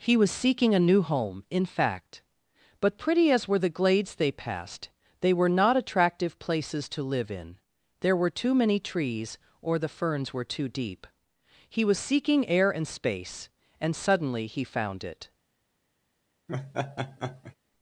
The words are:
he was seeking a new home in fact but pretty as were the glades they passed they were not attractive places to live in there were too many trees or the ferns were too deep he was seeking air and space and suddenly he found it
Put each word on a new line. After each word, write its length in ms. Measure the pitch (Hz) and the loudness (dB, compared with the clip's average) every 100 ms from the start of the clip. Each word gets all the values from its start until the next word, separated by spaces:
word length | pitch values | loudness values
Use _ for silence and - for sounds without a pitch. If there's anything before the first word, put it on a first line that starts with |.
he 140 | - 233 | 2 4
was 140 | 202 | 2
seeking 420 | - 254 254 233 | 2 -2 2 4
a 60 | 196 | 4
new 240 | 175 196 | 6 4
home 420 | 156 147 107 92 - | 4 -2 -2 -6 -6
in 160 | 185 185 | -4 -2
fact 560 | - 131 92 _ - _ _ _ _ _ _ | 0 0 -2 _ -20 _ _ _ _ _ _
but 180 | 202 - | -2 0
pretty 320 | - 339 320 | 0 4 4
as 180 | 247 - | 4 2
were 120 | 196 | 0
the 100 | 180 | 0
glades 460 | 160 190 190 196 | 0 2 2 0
they 160 | - 147 | -2 -2
passed 580 | - 123 92 87 - - _ _ _ | -2 -8 -8 -8 -16 -18 _ _ _
they 120 | 185 | 0
were 160 | 175 175 | 2 2
not 300 | 180 196 262 | 4 4 2
attractive 640 | - 190 175 - 170 - | 0 2 2 2 -6 -6
places 500 | - 165 - 151 139 | -4 -4 -2 -6 -6
to 140 | - | -6
live 260 | 135 135 107 | -4 -2 -4
in 300 | 95 85 87 _ _ _ _ | -8 -10 -18 _ _ _ _
there 160 | 185 | 0
were 160 | 185 175 | 2 0
too 240 | - 247 | 0 0
many 240 | 262 220 202 | 2 4 2
trees 580 | - 180 139 113 110 - _ _ | -2 -4 -2 -2 -6 -12 _ _
or 160 | 165 165 | -4 -2
the 160 | 151 | -2
ferns 400 | - 170 147 135 | -4 -2 -2 -4
were 120 | 127 | -6
too 220 | 120 - 135 | -6 -6 -4
deep 380 | 135 113 90 - _ _ _ _ _ _ | -4 -6 -8 -18 _ _ _ _ _ _
he 160 | - | -2
was 140 | 214 190 | 2 0
seeking 480 | - 277 294 294 240 | 2 0 2 2 2
air 240 | 175 196 | 2 2
and 160 | 160 156 | 0 -6
space 640 | - 127 95 90 - - _ _ _ | -4 -4 -4 -8 -16 -18 _ _ _
and 160 | 156 | -4
suddenly 520 | 160 - 196 143 120 110 | -2 0 0 0 -4 -4
he 160 | - | -6
found 400 | 123 120 107 95 | -4 -4 -4 -6
it 260 | 90 - - _ _ _ _ _ _ _ _ _ _ _ - 127 135 - 135 - 131 - 131 - 127 _ _ _ | -10 -12 -20 _ _ _ _ _ _ _ _ _ _ _ -10 -10 -8 -8 -8 -8 -10 -10 -12 -12 -20 _ _ _